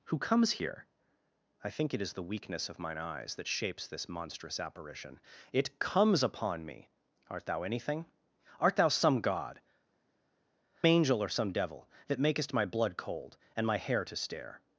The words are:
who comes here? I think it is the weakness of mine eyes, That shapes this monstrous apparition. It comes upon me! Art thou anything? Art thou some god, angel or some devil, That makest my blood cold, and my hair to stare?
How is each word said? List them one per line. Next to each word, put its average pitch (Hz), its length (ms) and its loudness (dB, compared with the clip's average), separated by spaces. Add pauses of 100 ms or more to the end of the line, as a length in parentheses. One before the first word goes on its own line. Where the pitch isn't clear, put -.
who 160 120 0
comes 226 360 4
here? - 320 -4 (760)
I 104 60 -4
think 151 240 -2
it 113 80 -2
is 95 120 -4
the 92 100 -6
weakness 92 460 -6
of - 100 -12
mine 80 180 -6
eyes, 78 380 -8
That 87 120 -8
shapes - 380 -4
this - 240 -10
monstrous 82 500 -8
apparition. 76 600 -10 (340)
It - 260 -2
comes 190 440 4
upon 92 420 -2
me! 64 240 -14 (400)
Art - 160 -8
thou 82 180 -2
anything? 123 420 -4 (540)
Art 185 160 4
thou 175 120 6
some 139 340 4
god, 87 400 -2 (1200)
angel 156 360 6
or 98 80 0
some 107 220 0
devil, 87 380 -2 (180)
That 123 120 -2
makest 147 340 0
my 113 120 2
blood 104 320 0
cold, 82 400 -8 (180)
and 113 120 2
my 110 100 2
hair 104 280 0
to - 100 -12
stare? 62 460 -8 (180)